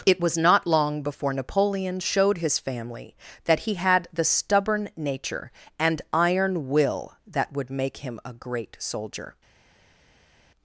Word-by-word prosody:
It 185 -1 +5
was 170 -1 +1
not 165 +2 +6
long 150 -3 +2
before 140 -1 -3
Napoleon 190 +7 -1
showed 195 +1 +2
his 160 -3 +2
family 120 -2 -8 0.3
that 165 -1 +3
he 215 -2 -2
had 185 -1 +3
the 165 -1 -1
stubborn 205 +4 +2
nature 135 -3 -5 0.3
and 160 -1 +1
iron 175 -2 +2
will 145 0 +1
that - - -2
would 140 -2 -5
make 135 0 -4
him 125 -5 -9
a 125 - -10
great 120 -2 -8
soldier. - - -7
160 Hz, 140 wpm, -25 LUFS, 135-185 Hz, 0.3 s, not